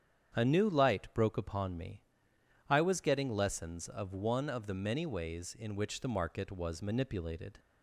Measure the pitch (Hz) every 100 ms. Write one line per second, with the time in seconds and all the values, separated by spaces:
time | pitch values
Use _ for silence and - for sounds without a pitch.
0 | _ _ _ 113 123 160 214 151 135 95
1 | - - 110 - 101 101 95 85 90 101
2 | _ _ _ _ _ _ - 147 175 185
3 | 151 139 139 104 98 - 82 85 - -
4 | 98 95 107 123 147 123 104 95 101 135
5 | 170 98 82 85 87 - 110 101 104 -
6 | 135 101 85 - 95 92 85 82 101 117
7 | 135 101 82 82 98 - _ _